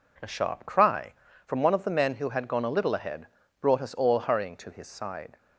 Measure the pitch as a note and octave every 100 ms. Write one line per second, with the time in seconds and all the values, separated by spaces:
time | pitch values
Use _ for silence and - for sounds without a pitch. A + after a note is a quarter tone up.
0 | _ _ - - F2+ - - - G3+ F#2
1 | A#1+ _ _ - _ B2+ D3+ F#3+ G3 E3
2 | C3+ A#2+ C#3 B2+ B2 A#2+ A#2 D#3+ F#3+ G2+
3 | - D#2 - _ _ _ C#3+ B2+ C3+ -
4 | B2+ A#2+ - A2+ F#2+ E2+ G#2+ - - -
5 | G#2 E2+ D#2 - _